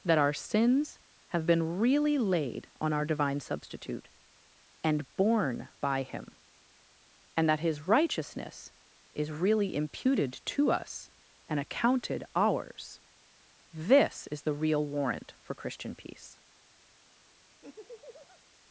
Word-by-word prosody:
That 165 Hz, -3 st, +4 dB
our 145 Hz, -1 st, +4 dB
sins 245 Hz, -, +2 dB, 0.3 s
have 170 Hz, -2 st, -2 dB
been 165 Hz, 0 st, +3 dB
really 290 Hz, +6 st, +4 dB
laid 180 Hz, -, -1 dB
on 155 Hz, 0 st, +1 dB
our 150 Hz, 0 st, +1 dB
Divine 145 Hz, -2 st, 0 dB
Substitute, 60 Hz, -, -8 dB, 0.7 s
and 150 Hz, -2 st, +1 dB
borne 195 Hz, -, +1 dB
by 135 Hz, -1 st, 0 dB
Him, 130 Hz, -, -11 dB, 1.0 s
and 160 Hz, -1 st, +3 dB
that 155 Hz, 0 st, +4 dB
His 155 Hz, -2 st, -2 dB
righteousness 240 Hz, -, 0 dB, 0.4 s
is 150 Hz, 0 st, -3 dB
really 195 Hz, +6 st, +1 dB
imputed 150 Hz, -, 0 dB
to 290 Hz, +1 st, +2 dB
us -, -, -4 dB, 0.4 s
and 150 Hz, -2 st, 0 dB
accounted 240 Hz, -, 0 dB
ours, -, -, -1 dB, 0.7 s
this 205 Hz, -, +4 dB
is 150 Hz, -1 st, -7 dB
the 155 Hz, -, 0 dB
real 150 Hz, 0 st, +1 dB
warrant 145 Hz, -1 st, -3 dB
for -, -, -8 dB
Christian -, -, -8 dB
peace. -, -, -16 dB
160 Hz, 110 wpm, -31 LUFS, 150-215 Hz, 1.0 s, That